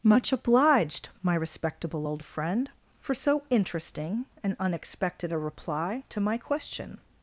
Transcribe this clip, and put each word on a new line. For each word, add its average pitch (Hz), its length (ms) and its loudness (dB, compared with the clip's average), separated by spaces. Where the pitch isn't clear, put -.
"Much 220 300 6
obliged, 247 760 4
my 180 140 2
respectable 160 720 -4
old 151 180 -4
friend, 190 460 -2
for 269 120 -2
so 285 360 0
interesting 185 720 -2
and 196 180 -2
unexpected 175 720 -4
a 160 60 0
reply 160 720 -4
to - 120 -4
my 208 180 0
question. - 640 -6